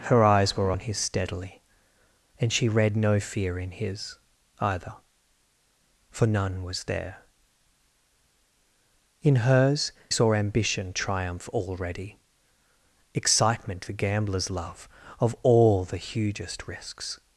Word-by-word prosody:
Her 120 -4 +5
eyes 100 -1 +5
were 95 -2 +1
on 95 0 -1
his 105 0 -6
steadily, 95 -2 -4 0.8
and 115 -2 0
she 120 - +3
read 110 -1 +2
no 105 -1 +3
fear 95 -4 -4
in 90 0 -8
his, 100 +2 -8 0.4
either, - - -3 1.2
for 120 - +1
none 95 -3 -1
was 90 +1 -6
there. - - -7 2.0
In 145 -3 +5
hers 130 +4 +4 0.2
saw 115 -3 +4
ambition 105 -2 0
triumph 90 -3 -4
already 95 -1 -6 1.0
excitement 110 -4 +3
the 110 - -9
gambler's 100 -2 -2
love 85 -1 -9 0.3
of 115 -1 +1
all 115 -7 +6
the 95 - -8
hugest 105 +4 -5
risks. - - -9
105 Hz, 115 wpm, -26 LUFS, 95-110 Hz, 2.0 s, all